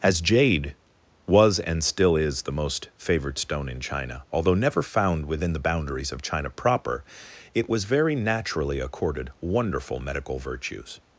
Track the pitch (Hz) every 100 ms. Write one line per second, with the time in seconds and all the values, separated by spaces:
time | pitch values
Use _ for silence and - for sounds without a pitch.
0 | 98 85 82 117 139 80 73 - _ _
1 | _ _ - 101 110 98 82 82 - -
2 | 92 80 78 71 - 73 73 - - _
3 | - 82 69 69 - 73 69 64 - 71
4 | 64 65 - 78 90 90 135 - 143 110
5 | 98 80 73 78 87 80 80 82 73 67
6 | 67 64 - 78 69 - 123 123 - 60
7 | - - - - - 113 117 113 98 139
8 | 160 147 107 113 - 82 71 69 65 -
9 | 87 69 65 - 85 107 117 69 - 65
10 | 65 71 69 65 65 64 - 50 - -
11 | _